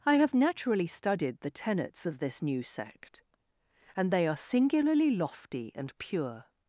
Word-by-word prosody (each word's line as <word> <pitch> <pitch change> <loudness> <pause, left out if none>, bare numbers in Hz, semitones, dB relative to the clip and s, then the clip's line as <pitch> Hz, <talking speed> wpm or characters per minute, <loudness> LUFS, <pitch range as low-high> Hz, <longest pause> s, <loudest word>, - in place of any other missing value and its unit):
I 290 -1 +6
have 290 -1 +5
naturally 255 - +3
studied 165 - -1
the 145 - -6
tenets 185 -1 -3
of 160 -5 -4
this 140 +2 -4
new 135 -5 -2
sect, - - -8 0.8
and 185 0 +1
they 175 -3 +4
are 155 -1 -1
singularly 300 - +4
lofty 140 - -5
and 135 -2 -9
pure. 130 - -5
180 Hz, 155 wpm, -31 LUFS, -, 0.8 s, I